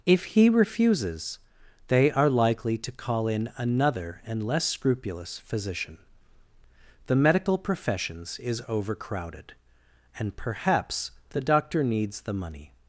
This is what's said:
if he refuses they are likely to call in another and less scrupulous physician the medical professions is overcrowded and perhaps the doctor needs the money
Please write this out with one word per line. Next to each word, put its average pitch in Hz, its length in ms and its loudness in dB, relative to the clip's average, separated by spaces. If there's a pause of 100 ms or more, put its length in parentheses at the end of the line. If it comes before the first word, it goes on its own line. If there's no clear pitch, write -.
if 180 200 4
he 220 240 6
refuses 208 880 0 (480)
they 127 240 6
are 143 180 2
likely 117 500 2
to 120 120 -10
call 113 360 -2
in 110 300 -2
another 120 680 0
and 110 160 -4
less 127 240 -2
scrupulous 107 720 -2
physician 95 600 -8 (1120)
the 127 80 2
medical 175 420 4
professions 92 840 -6
is 120 260 -4
overcrowded 101 880 -6 (640)
and 107 180 -4
perhaps - 760 -4 (180)
the 143 100 -4
doctor 151 440 0
needs 110 380 -2
the 104 120 -6
money 80 380 -8 (160)